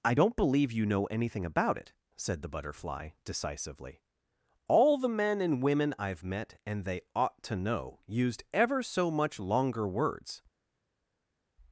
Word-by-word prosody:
I 115 +1 +4
don't 225 - +5
believe 140 -1 +3
you 110 -1 0
know 100 -1 +2
anything 110 -3 -3
about 85 -2 +2
it," - - -14 0.2
said - - -4
the - - -8
butterfly, 80 0 -8
decisively. - - -7 0.7
"All 290 +5 +8
the 255 -2 0
men 210 -2 +1
and 155 -8 +1
women 145 +1 +3
I've 95 -3 -5
met 95 +4 -7
and 105 -2 -5
they 90 -2 -4
ought - - 0
to - - -4
know 105 +4 -3
used 120 +2 -1
ever 240 +6 +4
so 180 -6 0
much 150 -3 0
longer 110 +1 0
words." 90 - -2
120 Hz, 155 wpm, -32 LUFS, 100-160 Hz, 0.7 s, All